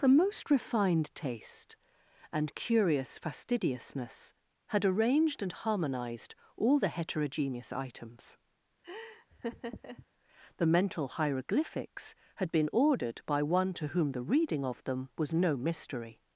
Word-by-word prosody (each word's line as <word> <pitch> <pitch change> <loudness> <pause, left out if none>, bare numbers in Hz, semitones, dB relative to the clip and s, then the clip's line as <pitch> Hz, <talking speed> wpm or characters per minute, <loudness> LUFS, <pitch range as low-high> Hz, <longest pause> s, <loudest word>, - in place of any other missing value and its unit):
The 270 - +4
most 325 +11 +6
refined 200 - +3
taste 125 -7 -6 0.5
and 150 -1 -1
curious 175 - +2
fastidiousness 140 - -3 0.4
had 205 -1 +2
arranged 235 +9 +3
and 185 - -2
harmonized 135 - -2 0.2
all 275 +6 +5
the - - +3
heterogeneous 145 -6 -2
items; 120 -3 -7 2.2
the 170 - +2
mental 170 -3 +3
hieroglyphics 145 - -1 0.2
had 185 -5 -2
been 155 -2 +3
ordered 250 - +3
by 145 -1 +2
one 185 +4 +2
to 150 -4 -3
whom 155 -3 +1
the 125 -1 -4
reading 270 - +2
of 125 -1 -4
them 130 0 -4
was 155 0 0
no 165 -4 +3
mystery. 120 -6 -3
160 Hz, 115 wpm, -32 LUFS, 135-205 Hz, 2.2 s, most